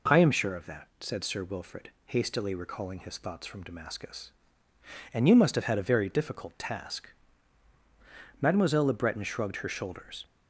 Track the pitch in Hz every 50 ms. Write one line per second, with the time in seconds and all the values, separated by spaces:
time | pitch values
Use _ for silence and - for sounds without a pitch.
0 | _ - 143 165 175 151 127 - - 98 92 87 - - 78 78 - _ _ _
1 | - - 117 101 - - - 104 92 92 98 90 85 - - 92 - - _ _
2 | _ - - 120 110 - - 123 104 101 95 90 87 - - - 101 92 95 90
3 | - 101 - - - 98 85 80 - - - 101 87 85 85 85 78 - - -
4 | - - - - - - _ _ _ _ _ _ _ _ _ _ _ - - -
5 | - - - 117 120 160 233 247 202 135 - 117 - - 113 104 95 - 123 113
6 | 101 98 - 147 156 - 117 - - 85 _ _ - - 117 95 - - - -
7 | - - _ _ _ _ _ _ _ _ _ _ _ _ _ _ _ _ _ _
8 | - - - - - - - - 131 147 180 202 196 151 156 151 147 139 120 101
9 | 127 113 - 107 101 - - - 110 98 98 - - 98 - - 110 92 87 -
10 | - - - - - _ _ _ _